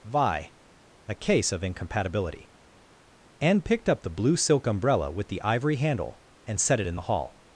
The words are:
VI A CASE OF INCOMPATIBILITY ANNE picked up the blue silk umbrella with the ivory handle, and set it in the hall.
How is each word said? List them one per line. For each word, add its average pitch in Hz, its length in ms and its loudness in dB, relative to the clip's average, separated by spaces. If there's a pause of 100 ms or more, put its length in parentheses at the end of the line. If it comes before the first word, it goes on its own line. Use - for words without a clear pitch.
VI 107 520 -2 (520)
A 107 60 -6
CASE 147 380 0
OF 90 120 -4
INCOMPATIBILITY 92 880 -4 (880)
ANNE 180 220 4
picked - 260 0
up 151 140 2
the - 80 -8
blue 107 260 2
silk 147 300 2
umbrella 101 460 0
with 95 160 -6
the 95 160 -6
ivory 123 320 0
handle, 120 480 -2 (240)
and 107 120 -4
set 127 200 2
it 95 80 0
in 87 100 -4
the 92 160 -6
hall. 87 300 -2 (180)